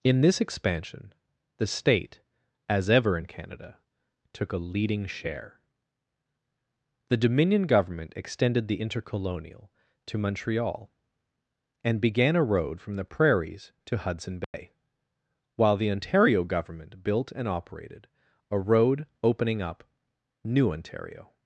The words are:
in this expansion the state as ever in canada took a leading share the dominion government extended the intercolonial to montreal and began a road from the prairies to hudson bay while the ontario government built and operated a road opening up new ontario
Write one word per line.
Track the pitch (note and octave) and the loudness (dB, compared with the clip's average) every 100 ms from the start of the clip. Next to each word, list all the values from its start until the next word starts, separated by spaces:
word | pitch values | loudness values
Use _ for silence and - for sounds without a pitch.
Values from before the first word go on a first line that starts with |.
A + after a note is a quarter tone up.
in | C3 C3 | 4 6
this | D#3+ - | 4 4
expansion | A#3 - G2 E2 - - - _ _ _ _ _ | -2 -2 -2 -2 -6 -16 -20 _ _ _ _ _
the | A2 | -4
state | - - G#2 E2 - _ _ _ _ - | 0 2 2 0 -18 _ _ _ _ -2
as | G2+ F#2+ | 0 4
ever | B2 A2 E2+ | 4 4 -2
in | |
canada | F2 - E2+ - - - _ _ _ _ _ | -4 -14 -16 -16 -18 -20 _ _ _ _ _
took | - G#2+ | -8 -6
a | F2+ | -4
leading | E2+ F#2+ G#2+ G#2 F#2+ | -4 -2 0 -2 -4
share | - D#3+ C#3+ G#2+ _ _ _ _ _ _ _ _ _ _ _ _ _ _ _ _ | -8 -8 -8 -14 _ _ _ _ _ _ _ _ _ _ _ _ _ _ _ _
the | A#2+ | 2
dominion | A#2 B2+ F3 G#3 F3 | 2 4 2 2 4
government | A2 F#2 E2+ D#2+ | 4 2 -8 -10
extended | - - - B2 A#2+ A2 | -12 -12 -2 0 0 -2
the | F#2+ | -4
intercolonial | A2 A#2 - G#2 F#2+ F2 D#2 - - _ _ _ | -2 -6 -6 -6 -4 -6 -10 -20 -20 _ _ _
to | - G#2+ | -8 -4
montreal | G2+ G2+ - A2 A2+ - G#2 _ _ _ _ _ _ _ _ _ | -2 -2 -4 -2 -2 -6 -14 _ _ _ _ _ _ _ _ _
and | A#2 A2+ | 0 2
began | A#2 G#2+ B2+ F3 | 2 4 4 4
a | |
road | B2 G2 D2+ F2 | 2 2 0 -6
from | - | -8
the | G2+ | -8
prairies | F#2+ - D#3 G#2 E2 F2+ - _ - | -8 2 4 4 0 -12 -18 _ -6
to | A2 | -4
hudson | F#2+ E2+ - F#2 | -4 -6 -8 -10
bay | F#2 E2+ - _ _ _ _ _ _ _ _ | -10 -12 -16 _ _ _ _ _ _ _ _
while | - G#2+ G2+ | 2 2 4
the | G#2+ | 0
ontario | G2 - G3 G#3+ G#2 | -2 0 4 4 4
government | F2 F2+ - E2 D#2 F#2+ | 2 -4 -4 -14 -16 -6
built | G2 G#2+ C3 | -2 -2 -2
and | - A#2 | -6 -4
operated | F2 - D#2+ D#2 - _ _ _ _ _ | -4 -6 -16 -16 -18 _ _ _ _ _
a | G#2 | -4
road | F#2+ A2 A#2+ C#3 D3+ _ | 2 4 4 0 -6 _
opening | A2+ A#2+ A2+ A2 | 0 2 -2 -2
up | F2 D#2+ _ _ _ _ _ _ | -6 -8 _ _ _ _ _ _
new | A2 B2 A#2 | 0 2 2
ontario | D#2+ - G1+ G1+ - - _ | 0 -8 -12 -12 -16 -20 _